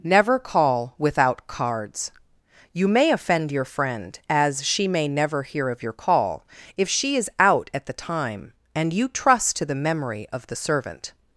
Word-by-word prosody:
Never 210 Hz, +9 st, +5 dB
call 130 Hz, -, +1 dB
without 145 Hz, -4 st, +2 dB
cards. 115 Hz, -5 st, -5 dB, 0.6 s
You 185 Hz, +3 st, +1 dB
may 255 Hz, +10 st, +5 dB
offend 170 Hz, -, +1 dB
your 135 Hz, -2 st, -2 dB
friend, 120 Hz, -10 st, -5 dB
as 145 Hz, -2 st, +1 dB
she 200 Hz, +6 st, +2 dB
may 165 Hz, -5 st, 0 dB
never 145 Hz, 0 st, -1 dB
hear 135 Hz, -1 st, -4 dB
of 120 Hz, -1 st, -7 dB
your 110 Hz, -1 st, -6 dB
call, -, -, +1 dB, 0.3 s
if 195 Hz, -1 st, 0 dB
she 275 Hz, +6 st, +2 dB
is 245 Hz, -5 st, 0 dB
out 190 Hz, +1 st, +5 dB
at 140 Hz, -, -6 dB
the -, -, -7 dB
time, 135 Hz, -, -6 dB, 0.2 s
and 160 Hz, +1 st, -1 dB
you 240 Hz, +8 st, 0 dB
trust 255 Hz, -3 st, +4 dB
to 165 Hz, -, -2 dB
the 145 Hz, -2 st, -4 dB
memory 135 Hz, -8 st, -3 dB
of 130 Hz, -, -8 dB
the -, -, -9 dB
servant. -, -, -4 dB
150 Hz, 175 wpm, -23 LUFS, 130-190 Hz, 0.6 s, Never